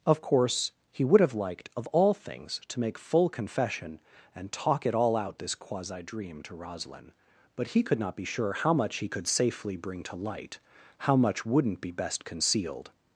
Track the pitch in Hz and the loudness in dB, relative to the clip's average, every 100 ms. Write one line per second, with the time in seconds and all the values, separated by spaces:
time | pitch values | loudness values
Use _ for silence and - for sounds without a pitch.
0 | - 151 - 135 123 - - _ _ - | 4 2 4 4 4 0 -4 _ _ -2
1 | 131 202 160 113 95 90 - - 117 160 | 6 6 6 2 -4 -6 -8 -8 0 4
2 | 196 202 - 64 76 - - 127 113 - | 4 2 -6 -12 -10 -12 -8 -4 -4 -4
3 | - 160 180 - 101 - 117 - 82 78 | 2 4 4 0 -4 -2 -2 -2 -10 -12
4 | _ - _ 92 95 - 151 143 127 110 | _ -20 _ -12 -10 -4 0 0 2 2
5 | 120 113 98 - 90 - - 98 92 107 | 2 2 -2 -8 -8 -8 -8 -8 -8 -10
6 | 87 110 95 76 - 82 87 87 67 67 | -8 -8 -8 -10 -12 -12 -10 -10 -10 -12
7 | 58 _ _ _ _ - 117 226 - 120 | -18 _ _ _ _ -6 0 2 2 0
8 | 101 98 92 - 107 95 156 160 107 - | 0 -4 -6 -2 -2 0 2 2 2 -2
9 | 104 - 87 - 123 - 104 92 92 92 | -6 -4 -2 0 0 0 -8 -6 -8 -8
10 | - 90 104 82 - - _ - - _ | -8 -6 -6 -6 -12 -16 _ -20 -20 _
11 | - 135 117 - 113 135 127 92 90 87 | 4 6 6 2 2 2 2 -2 -6 -6
12 | 87 - - 85 - 113 82 62 - _ | -6 -6 -8 -4 0 0 -2 -8 -14 _
13 | _ | _